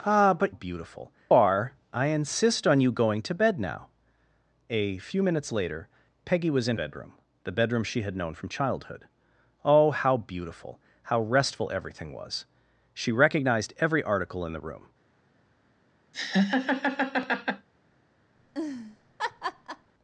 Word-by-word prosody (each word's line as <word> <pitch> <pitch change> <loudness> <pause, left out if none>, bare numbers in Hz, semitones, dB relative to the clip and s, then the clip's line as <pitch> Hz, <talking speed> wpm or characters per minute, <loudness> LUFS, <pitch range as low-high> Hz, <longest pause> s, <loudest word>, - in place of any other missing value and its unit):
"Ah, 205 -2 +6
but 195 +2 -1
beautiful 90 -2 -12 0.2
are. 100 +8 +6 0.2
I 130 +4 0
insist 155 +10 +2
on 140 - +7
you 130 -1 +4
going 110 -2 +1
to 180 - -4
bed 220 +5 +3
now." - - -6 0.8
A 100 -4 -1
few 195 - -2
minutes 155 -5 0
later - - -4 0.4
Peggy 175 -2 +1
was 130 -4 +1
in 120 - +1
bedroom, 110 - -7 0.3
the 95 - -6
bedroom 115 +1 +1
she 120 +5 -2
had 100 -2 -6
known 85 -4 -5
from - - -11
childhood. - - -4 0.6
Oh, 150 +1 +7
how 130 -1 +2
beautiful, 90 -7 -11 0.2
how 115 -1 0
restful 130 +5 +1
everything - - -8
was! - - -7 0.5
She 120 - -2
recognized 130 -4 +3
every 160 -2 +2
article 90 -2 -2
in 80 - -7
the 80 - -8
room. 75 0 -13
125 Hz, 125 wpm, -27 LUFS, 100-155 Hz, 0.8 s, on